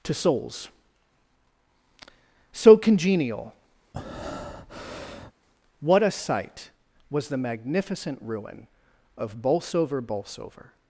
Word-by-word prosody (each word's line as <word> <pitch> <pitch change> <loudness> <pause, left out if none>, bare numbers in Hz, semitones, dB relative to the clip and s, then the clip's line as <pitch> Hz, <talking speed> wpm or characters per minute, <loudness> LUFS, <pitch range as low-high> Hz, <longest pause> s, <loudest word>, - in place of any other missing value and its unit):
To - - -4
souls - - -2 1.8
so 220 -2 +11
congenial, 185 - 0 2.3
what 185 +8 +4
a 205 - +3
sight - - -6 0.4
was 150 0 -4
the 140 - -5
magnificent 140 - -5
ruin 110 -2 -11 0.5
of 115 +1 -10
Bolsover 160 -1 -1
Bolsover 105 -4 -12
145 Hz, 75 wpm, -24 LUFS, 115-190 Hz, 2.3 s, so